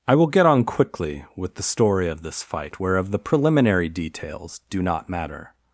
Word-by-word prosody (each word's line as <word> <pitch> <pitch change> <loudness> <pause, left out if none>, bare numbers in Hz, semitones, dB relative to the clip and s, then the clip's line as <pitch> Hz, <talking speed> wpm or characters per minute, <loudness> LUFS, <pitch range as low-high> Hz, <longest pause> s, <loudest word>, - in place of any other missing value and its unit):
I 130 - +6
will 165 +3 +6
get 180 +2 +5
on 140 -6 +6
quickly 75 -9 -3
with - - -8
the - - -9
story 95 -6 +2
of 80 0 -9
this 80 -3 -7
fight - - -9
whereof 95 0 -1
the 105 - -1
preliminary 125 - +3
details 80 -1 -10
do 95 - -4
not 90 0 -3
matter. 85 -4 -8
95 Hz, 190 wpm, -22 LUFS, 85-130 Hz, -, I